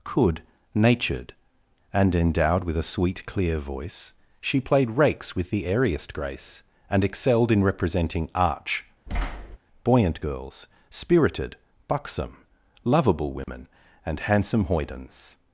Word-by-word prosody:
Could - - +1 0.3
natured, 110 - +2 0.6
and 95 -2 +3
endowed 85 +1 +2
with 85 -2 -4
a 80 - 0
sweet 90 +3 +1
clear 85 -5 -2
voice, 70 -2 -6 0.3
she 135 - 0
played 135 -3 +2
rakes - - +2
with 90 -1 -4
the 105 0 -2
airiest 115 +5 0
grace, 70 -2 -5 0.3
and 100 -1 +2
excelled 115 +4 +4
in 100 -3 +5
representing 85 -4 -1
arch, - - 0 1.0
buoyant 115 -10 +3
girls, 65 -3 -7 0.2
spirited, - - +2 0.3
buxom, - - -3 0.5
lovable 75 -2 +3
women, 65 -1 -11 0.4
and 80 -2 -5
handsome 105 +1 +2
hoydens. 70 -7 -2
90 Hz, 115 wpm, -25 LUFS, 75-105 Hz, 1.0 s, in